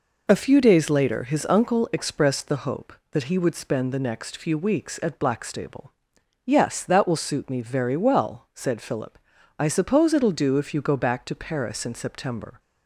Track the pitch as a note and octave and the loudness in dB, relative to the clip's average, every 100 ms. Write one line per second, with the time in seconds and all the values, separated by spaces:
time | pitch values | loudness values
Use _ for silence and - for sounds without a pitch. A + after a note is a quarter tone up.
0 | _ _ - G3+ - C#4 B3 E3+ D3+ D3 | _ _ 2 2 6 6 8 6 4 2
1 | C3 A2 A#2+ D3+ - F#3+ A#3+ A#3 A3+ D#3 | 2 -2 -4 -4 2 2 2 0 0 -4
2 | - - C#3+ C#3 - C#3+ C3+ A2 - - | -6 2 2 2 -4 -4 -4 -6 -10 -20
3 | _ D#3 B2+ F#3 F3 - - C#3 B2+ C3+ | _ -6 -2 0 0 -2 -4 -2 0 -2
4 | C3 A2+ - - E3+ D#3 G3 E3+ - - | -4 -6 -10 -8 -4 -2 0 -2 -4 -6
5 | B2+ - C#3 A2+ - - - - - _ | -6 -2 -2 -2 -8 -10 -10 -14 -20 _
6 | _ _ _ _ - C#4 - - - F3+ | _ _ _ _ 0 2 2 -2 2 2
7 | - D#3+ - C#3+ - C3 A2+ C3 B2 C#3+ | 2 -2 -2 -6 -4 -6 -4 -2 0 0
8 | A#3 C4 A2 A#2 _ - C3+ A2+ - A2+ | 2 2 0 -8 _ -6 -4 -4 -6 -10
9 | - _ _ _ _ - D3+ E3+ F3+ C#4 | -10 _ _ _ _ -4 0 0 2 4
10 | E4 D4+ A#3+ D3+ C#3+ C3+ C#3+ D3+ C#3 C#3 | 4 4 2 2 2 0 0 -4 -2 0
11 | C3 A#2+ - D3 - D#3 A2+ - B2 A#2 | 0 -2 -6 -12 -6 -6 -4 -6 -8 -8
12 | B2 - C3+ A#2 - - _ _ | -10 -8 -8 -8 -10 -16 _ _